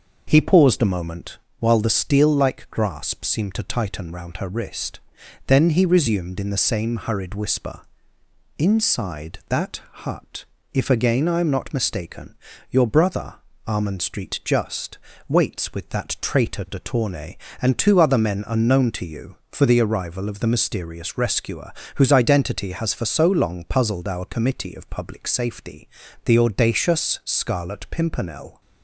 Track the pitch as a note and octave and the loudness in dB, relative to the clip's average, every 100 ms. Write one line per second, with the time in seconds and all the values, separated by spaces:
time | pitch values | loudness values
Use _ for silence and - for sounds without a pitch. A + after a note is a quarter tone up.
0 | _ _ - D3+ - F3+ C#3 - G#2+ F2+ | _ _ 4 4 8 6 6 4 0 0
1 | E2+ E2+ - - _ _ A2+ A2+ G#2+ - | -6 -10 -12 -18 _ _ 2 4 4 -2
2 | - C#3 D3+ D3 C3+ - - - G#2 D2 | 2 4 4 4 0 -2 -8 -2 -2 -2
3 | - - - - G2+ - - B2 G#2 - | -10 -8 -6 -4 -4 -6 -4 -2 -2 -4
4 | F2 F2 F2 - F#2+ G#2+ G#2 - - - | -8 -8 -10 -8 -6 -6 -6 -8 -10 -12
5 | _ _ - - - C3+ E3+ D#3 F#3 F3+ | _ _ -20 -14 4 6 6 4 4 4
6 | B2+ G2+ F2 F#2 G2+ G2 - G#2+ A2+ A2+ | 4 -2 -2 -4 -2 -2 0 0 -2 -4
7 | - G#2 F#2 G2 G#2 - D2 - - _ | -4 -4 -4 -6 -4 -6 -8 -14 -20 _
8 | _ _ _ _ _ - E3+ A3 - - | _ _ _ _ _ -2 2 2 0 -2
9 | F#2+ D2+ D#2+ - _ C3 F#3+ - - - | -4 -6 -10 -12 _ -2 -2 -8 -16 -10
10 | - F#2+ _ - - _ _ C3+ - A#2+ | -8 -8 _ -16 -16 _ _ -4 2 2
11 | A#2+ A#2+ E3 E3+ E3+ C3+ - C3+ - F#2+ | 4 2 0 0 0 0 -2 -4 -4 -4
12 | E2+ - D#2 - - - - C3 A#2+ D3 | -8 -12 -14 -18 -20 -20 -2 2 4 4
13 | F3+ G#2 - - _ - - G#2+ G#2 F#2+ | 4 0 -8 -14 _ -12 -4 -2 0 -2
14 | - - F#2 - - C3 - - - - | -6 -8 -8 -8 -2 -2 -2 -10 -12 -16
15 | - - - D#3 C#3+ - - G2 - - | -20 -20 0 2 2 -2 -8 -8 -6 -8
16 | - - - C#3 A#2 - F#2 F#2 - A#2+ | -6 -8 0 0 0 -2 -8 -8 -4 -2
17 | A2 E2 D#2 - - - B2+ B2+ G3+ F#3+ | -2 -4 -10 -12 -18 -2 0 2 4 6
18 | D3+ B2+ A2 G2+ G#2 A2+ A2+ C3+ B2 - | 6 4 2 -2 -2 0 4 4 2 -2
19 | E2+ D2 - - _ - B2+ A#2+ G#2+ G#2 | -8 -8 -12 -18 _ 0 4 4 2 -2
20 | F2 F2 G2+ G2+ A#2 A#2 - F#2+ E2 E2 | -4 -6 -6 -2 0 0 -2 -4 -6 -8
21 | E2+ - A#2+ - - E2 - - - - | -8 -4 -2 -2 -6 -10 -10 -16 -12 2
22 | B2+ C3 A#2+ C#3+ - A#2+ G2 F2 A2 - | 6 6 6 4 2 -4 -6 -4 -6 -4
23 | - - E3 F#3 F2 F2+ - C3 A2+ F2+ | -4 2 2 4 0 -4 -2 0 0 -2
24 | F2+ F2+ F#2 A#2 A#2+ - - - - - | -4 -6 -4 -2 -2 -2 -10 -10 -8 -8
25 | F2+ - - - B2 - - D#2 - - | -8 -10 -6 -2 -2 -6 -16 -16 -20 -20
26 | - - - A#2 A#2 G2+ A#2 A#2 - D#3+ | -20 -6 4 4 4 4 2 2 0 0
27 | - - - - - F#2 F2 G#2 - - | -2 -6 -6 -6 -4 -4 -6 -10 -6 -2
28 | E3 - F2 D2 C#2+ _ _ _ | 0 -2 -4 -8 -14 _ _ _